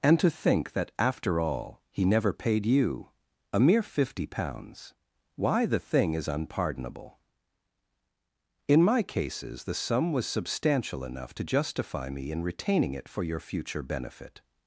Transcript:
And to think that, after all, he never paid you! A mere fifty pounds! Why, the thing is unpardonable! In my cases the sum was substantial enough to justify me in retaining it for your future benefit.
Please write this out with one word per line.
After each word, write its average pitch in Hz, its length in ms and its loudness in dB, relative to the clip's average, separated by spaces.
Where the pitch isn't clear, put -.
And 156 160 6
to 175 100 4
think 127 440 0
that, 90 240 -4
after 104 420 0
all, 65 420 -2
he 98 140 0
never 104 280 4
paid 107 320 0
you! 110 440 0
A 101 60 2
mere 185 240 6
fifty - 420 -2
pounds! 71 680 -8
Why, 175 300 0
the 117 140 0
thing 92 340 2
is 80 140 -2
unpardonable! 76 920 -4
In 151 160 8
my 220 200 4
cases 64 640 -6
the 90 80 -4
sum 151 400 0
was 127 120 0
substantial 117 760 -2
enough 64 320 -10
to 98 100 -6
justify 80 680 -2
me 69 220 -6
in 82 120 -2
retaining 95 500 0
it 67 140 -10
for 98 160 -6
your 82 160 -4
future 78 420 -6
benefit. 65 600 -8